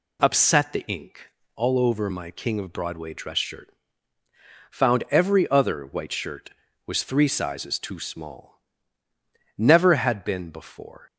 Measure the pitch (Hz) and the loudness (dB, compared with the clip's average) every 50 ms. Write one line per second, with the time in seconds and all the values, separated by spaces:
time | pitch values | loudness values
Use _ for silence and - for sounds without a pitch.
0 | _ _ _ _ 135 139 - - - - - 147 143 - - 104 - - 98 78 | _ _ _ _ 2 2 4 2 2 4 2 2 0 0 -6 -8 -6 -6 -8 -8
1 | 73 - _ - - - _ _ _ _ _ - 117 131 127 123 127 120 117 104 | -8 -16 _ -20 -20 -20 _ _ _ _ _ -2 0 0 2 2 2 2 2 0
2 | 107 98 95 90 85 85 - - - 117 110 104 98 90 - 95 87 85 85 82 | -2 -4 -4 -6 -8 -10 -14 -6 -4 -2 -2 -2 -4 -6 -6 -6 -6 -6 -6 -8
3 | 82 80 78 - - 80 80 - - - - - - _ _ _ _ _ _ _ | -10 -10 -10 -10 -10 -6 -4 -4 -6 -6 -10 -14 -18 _ _ _ _ _ _ _
4 | _ _ _ _ _ _ _ _ _ - - - - _ - - 139 123 123 123 | _ _ _ _ _ _ _ _ _ -20 -20 -20 -20 _ 0 2 4 4 4 2
5 | - - 143 156 180 196 202 196 170 - 139 139 127 104 82 73 69 69 78 85 | 2 2 2 2 4 4 2 2 4 4 4 4 4 2 -2 -4 -6 -6 -6 -6
6 | 78 76 - - - 85 73 69 _ - - _ _ _ _ _ _ - 90 - | -6 -4 -8 -8 -6 -8 -10 -10 _ -20 -20 _ _ _ _ _ _ -6 -4 -4
7 | - - 131 143 151 139 - - 87 71 71 69 - - - - - - 98 85 | -4 0 2 2 2 2 2 -2 -4 -4 -4 -8 -6 -6 -6 -6 -6 -8 -10 -10
8 | - - - 82 80 76 67 64 - _ _ _ _ _ _ _ _ _ _ _ | -10 -10 -10 -10 -10 -12 -12 -14 -20 _ _ _ _ _ _ _ _ _ _ _
9 | _ _ _ _ _ _ _ _ _ _ _ - 107 127 160 170 175 185 160 120 | _ _ _ _ _ _ _ _ _ _ _ 2 6 6 6 8 8 6 4 4
10 | 110 131 117 101 - - 95 92 90 82 76 78 - - - - - - - - | 2 -2 -2 -2 -4 -4 -4 -4 -6 -10 -12 -14 -16 -16 -16 -16 -16 -16 -18 -20
11 | - _ _ | -20 _ _